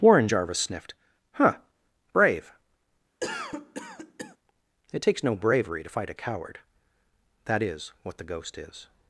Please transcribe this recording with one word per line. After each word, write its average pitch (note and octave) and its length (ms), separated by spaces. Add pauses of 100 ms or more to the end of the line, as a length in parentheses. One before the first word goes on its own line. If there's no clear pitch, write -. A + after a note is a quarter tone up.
Warren F#3+ 260
Jarvis F2+ 340
sniffed. - 360 (380)
"Huh! - 240 (560)
Brave? C3+ 400 (2500)
It - 80
takes - 220
no A#2+ 120
bravery F#2+ 480
to D#2+ 60
fight G#2+ 240
a - 40
coward - 440 (880)
that A2 180
is D#2+ 300 (100)
what - 160
the E2+ 60
ghost E2 340
is. D#2 300 (200)